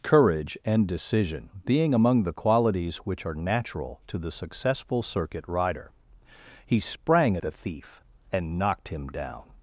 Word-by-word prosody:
Courage 80 Hz, -, +5 dB
and 110 Hz, -1 st, +3 dB
decision 90 Hz, -, -2 dB
being 145 Hz, +5 st, +3 dB
among 120 Hz, 0 st, +6 dB
the 85 Hz, -3 st, -3 dB
qualities 105 Hz, -6 st, +2 dB
which 95 Hz, -3 st, -6 dB
are 80 Hz, -, -4 dB
natural 105 Hz, +9 st, -3 dB
to -, -, -5 dB
the 85 Hz, -1 st, -6 dB
successful 130 Hz, -, -2 dB
circuit -, -, -5 dB
rider, 90 Hz, -2 st, -2 dB, 0.7 s
he 115 Hz, -, +3 dB
sprang 155 Hz, -, +3 dB
the -, -, -4 dB
thief -, -, -11 dB, 0.3 s
and 85 Hz, -3 st, -2 dB
knocked 100 Hz, -1 st, 0 dB
him 70 Hz, -4 st, -8 dB
down. -, -, -8 dB
100 Hz, 145 wpm, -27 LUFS, 85-120 Hz, 0.7 s, among